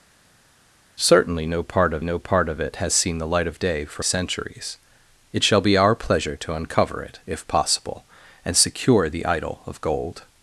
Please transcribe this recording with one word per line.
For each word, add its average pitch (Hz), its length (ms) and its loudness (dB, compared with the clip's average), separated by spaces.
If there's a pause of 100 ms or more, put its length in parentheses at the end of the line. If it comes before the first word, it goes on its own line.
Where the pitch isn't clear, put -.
(1000)
"Certainly 82 460 4
no 85 160 -2
part 87 300 2
of 78 120 -4
no 87 160 -2
part 90 300 0
of 76 120 -6
it - 180 -6
has 85 180 -2
seen 82 240 0
the 80 80 -4
light 85 200 0
of 80 140 -8
day 80 240 -2
for - 220 -10
centuries. - 760 -6 (560)
It 98 100 -2
shall 101 200 4
be 98 120 4
our 98 200 6
pleasure - 420 -2
to - 160 -8
uncover 82 500 -2
it, - 240 -14
if - 220 -8
possible, - 560 -2 (400)
and 90 100 -4
secure 92 540 4
the 80 160 -6
idol 78 420 -2
of - 140 -12
gold." 76 440 -4 (180)